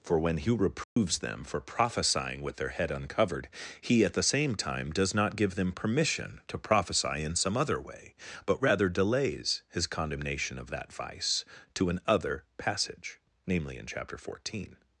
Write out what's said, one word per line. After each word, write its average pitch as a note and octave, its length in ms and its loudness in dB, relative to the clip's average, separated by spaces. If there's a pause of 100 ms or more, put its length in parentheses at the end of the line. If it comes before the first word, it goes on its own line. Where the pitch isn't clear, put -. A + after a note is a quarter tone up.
For E2+ 160 2
when E2 180 2
he D#2 120 -2
reproves G2 680 0
them A1+ 240 -8
for - 180 -4
prophesying C#2+ 800 0
with C#2+ 140 -6
their C2+ 140 -4
head D#2 200 -2
uncovered, D2 580 0 (320)
he A#2 240 6
at F2+ 100 4
the F2+ 100 2
same C#3 320 2
time C2 360 -4
does F#2+ 220 2
not G#2 220 2
give G#2 200 2
them F#2 160 2
permission - 760 -2
to - 100 -6
prophesy D2+ 680 2
in D#2+ 120 -2
some F#2+ 200 2
other B2 240 0
way, - 360 -14 (300)
but F#2+ 160 2
rather G2+ 280 6
delays F#2+ 800 0
his - 180 -2
condemnation D2 720 -4
of B1 140 -10
that C#2 200 -8
vice - 540 -4 (300)
to F#2 140 4
an F2 180 0
other D#2 380 2 (120)
passage, - 600 -4 (260)
namely D2 320 -2
in G#1+ 80 -12
chapter - 320 -8
fourteen. - 600 -10 (240)